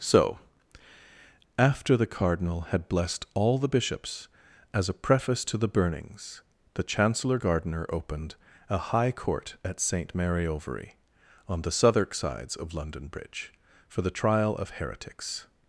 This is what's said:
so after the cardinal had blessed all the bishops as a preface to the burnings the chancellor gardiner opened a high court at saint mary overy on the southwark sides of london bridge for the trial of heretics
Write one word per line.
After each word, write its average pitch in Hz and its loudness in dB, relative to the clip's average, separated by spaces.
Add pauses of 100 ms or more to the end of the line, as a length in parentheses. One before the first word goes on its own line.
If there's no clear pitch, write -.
so - 4 (1200)
after 135 6
the 113 4
cardinal 85 0
had 85 -2
blessed - -2
all 117 2
the 139 0
bishops - -2 (440)
as 98 2
a 95 -4
preface - 2
to - -4
the 113 2
burnings - -2 (320)
the - -4
chancellor 113 0
gardiner 82 0
opened 78 -6 (340)
a 98 0
high 117 0
court - -6
at 92 -6
saint - -4
mary 87 0
overy 73 -6 (560)
on 85 -2
the 85 0
southwark 110 4
sides 64 -6
of 82 -10
london 73 -8
bridge - -12 (380)
for - -4
the 92 0
trial 107 2
of - -6
heretics - -10 (200)